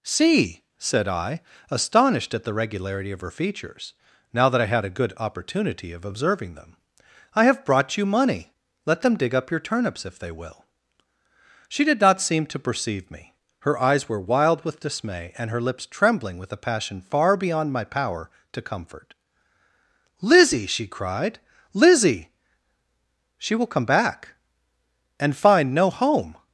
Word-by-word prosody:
"See!" 315 Hz, 0 st, +3 dB
said -, -, -1 dB
I, -, -, -5 dB, 0.3 s
astonished 245 Hz, -, +2 dB
at 115 Hz, -, -4 dB
the 110 Hz, -3 st, -6 dB
regularity 100 Hz, -3 st, -5 dB
of 95 Hz, -2 st, -11 dB
her 90 Hz, -, -10 dB
features, 185 Hz, +5 st, -8 dB, 0.4 s
now 125 Hz, +2 st, +4 dB
that 130 Hz, -2 st, +2 dB
I -, -, +2 dB
had 115 Hz, 0 st, 0 dB
a 95 Hz, -1 st, -9 dB
good 125 Hz, -3 st, -1 dB
opportunity 110 Hz, -, -6 dB
of 85 Hz, +2 st, -15 dB
observing 105 Hz, -, -3 dB
them. 75 Hz, -, -24 dB, 0.6 s
"I 220 Hz, -, +5 dB
have 270 Hz, +2 st, +4 dB
brought -, -, +2 dB
you 205 Hz, -1 st, 0 dB
money. 250 Hz, +6 st, 0 dB, 0.4 s
Let -, -, 0 dB
them 250 Hz, -3 st, +4 dB
dig 130 Hz, -, -2 dB
up 130 Hz, 0 st, -2 dB
your 165 Hz, -, -1 dB
turnips 220 Hz, +6 st, -3 dB
if 90 Hz, -2 st, -14 dB
they 85 Hz, -3 st, -11 dB
will." 80 Hz, 0 st, -17 dB, 1.0 s
She 290 Hz, -, 0 dB
did 300 Hz, -5 st, +2 dB
not 190 Hz, -1 st, +6 dB
seem 160 Hz, -5 st, 0 dB
to 145 Hz, -2 st, -10 dB
perceive 110 Hz, -6 st, -5 dB
me. -, -, -20 dB, 0.3 s
Her 145 Hz, +1 st, 0 dB
eyes 140 Hz, +2 st, +2 dB
were 110 Hz, -3 st, -5 dB
wild 150 Hz, -, +2 dB
with 155 Hz, -1 st, -7 dB
dismay 100 Hz, -, -8 dB
and 115 Hz, -2 st, -6 dB
her 120 Hz, +1 st, -3 dB
lips 130 Hz, +1 st, -5 dB
trembling 200 Hz, -, 0 dB
with 95 Hz, +2 st, -12 dB
a -, -, -11 dB
passion 110 Hz, -5 st, -6 dB
far 155 Hz, -, +2 dB
beyond 160 Hz, -7 st, -3 dB
my 125 Hz, -3 st, -3 dB
power 110 Hz, -11 st, -5 dB, 0.2 s
to -, -, -8 dB
comfort. -, -, -13 dB, 1.1 s
"Lizzie!" 340 Hz, -, +7 dB
she -, -, -3 dB
cried. -, -, -5 dB, 0.3 s
"Lizzie! 350 Hz, +2 st, +6 dB, 1.1 s
She 215 Hz, -, -3 dB
will 235 Hz, +1 st, 0 dB
come 120 Hz, -, -2 dB
back -, -, +1 dB, 0.8 s
and 145 Hz, -1 st, 0 dB
find 155 Hz, -6 st, +5 dB
no 185 Hz, +4 st, +4 dB
home. 260 Hz, -, -1 dB
140 Hz, 165 wpm, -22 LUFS, -, 1.1 s, Lizzie